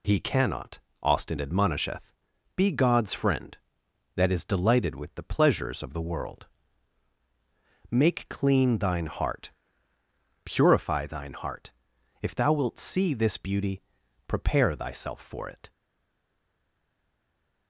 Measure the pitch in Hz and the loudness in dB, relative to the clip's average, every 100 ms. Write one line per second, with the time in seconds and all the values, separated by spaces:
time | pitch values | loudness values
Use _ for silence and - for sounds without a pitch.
0 | - 101 - 131 120 65 - - _ _ | 2 0 2 0 0 -2 -8 -18 _ _
1 | 71 73 - 76 71 92 101 73 - - | 0 0 0 -4 0 2 2 0 -4 -6
2 | - _ _ _ _ - 196 143 127 120 | -14 _ _ _ _ 0 0 2 4 4
3 | 110 - 104 76 - - _ _ _ _ | 0 -2 0 0 -6 -20 _ _ _ _
4 | _ - 90 90 - 92 98 123 90 67 | _ 0 2 2 0 0 2 2 0 -6
5 | 73 - - - 156 - 60 - 65 82 | -10 -12 -8 2 2 2 -4 -6 -6 -6
6 | 82 80 62 50 - _ _ _ _ _ | -4 -4 -6 -10 -20 _ _ _ _ _
7 | _ _ _ _ _ _ _ _ - 120 | _ _ _ _ _ _ _ _ -2 2
8 | 156 - - - 139 135 127 110 98 87 | 4 2 -14 0 4 4 4 2 0 0
9 | 80 - 64 - - _ _ _ _ _ | -2 -4 -4 -4 -14 _ _ _ _ _
10 | _ _ _ _ - - 160 127 - 76 | _ _ _ _ -8 2 4 4 2 -4
11 | 73 76 71 67 71 64 - _ _ _ | -4 -8 -10 -8 -8 -10 -16 _ _ _
12 | _ _ - - 127 151 127 - - 185 | _ _ -6 0 0 2 0 0 0 2
13 | 190 120 110 - 92 98 98 95 _ _ | 0 2 0 0 -2 0 -2 -4 _ _
14 | _ _ - 101 - 147 110 69 62 - | _ _ -6 0 2 4 2 0 -6 -6
15 | - 57 - - 50 - - _ _ _ | -8 -10 -12 -10 -10 -12 -20 _ _ _
16 | _ _ _ _ _ _ _ _ _ _ | _ _ _ _ _ _ _ _ _ _
17 | _ _ _ _ _ _ | _ _ _ _ _ _